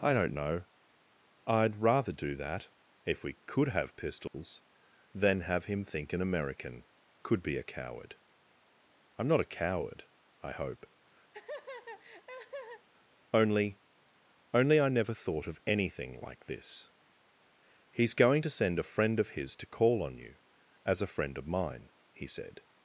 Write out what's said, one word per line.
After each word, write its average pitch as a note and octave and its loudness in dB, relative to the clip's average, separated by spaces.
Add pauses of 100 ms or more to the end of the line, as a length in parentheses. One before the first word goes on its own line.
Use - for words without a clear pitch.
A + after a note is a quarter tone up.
I C#3+ 4
don't F#2 2
know. D2+ -2 (800)
I'd A2 4
rather A2+ 4
do C#2+ -4
that, D2 -6 (360)
if E2 -2
we C#2+ -4 (140)
could C#3 2
have E2 -2
pistols, - -8 (500)
than F#2+ 4
have F2+ 0
him G2+ -2
think D2+ -6
an F2 0
American, C#2+ -2 (400)
could G#2 2
be D2 -2
a B1 -6
coward. A#1+ -10 (1000)
I'm A2+ -2
not D3 6
a - -4
coward, F2 -2 (360)
I C2+ -8
hope, C2 -6 (2500)
only, G#2 0 (720)
only C#3+ 6
I C#3 4
never A#2 0
thought D#2 -4
of D#2+ -10
anything D#2 0
like - -14
this. - -8 (1000)
He's A#2 2
going C#3 6
to D#3 -4
send F2 4
a - -2
friend A2 4
of G#2+ 0
his C2+ -6
to - -10
call A2+ 4
on C2 -6
you, A#1 -16 (480)
as F#2+ 2
a F#2+ 0
friend C#2+ -2
of C2+ -8
mine, D#2 -2 (220)
he - -10
said. - -10 (180)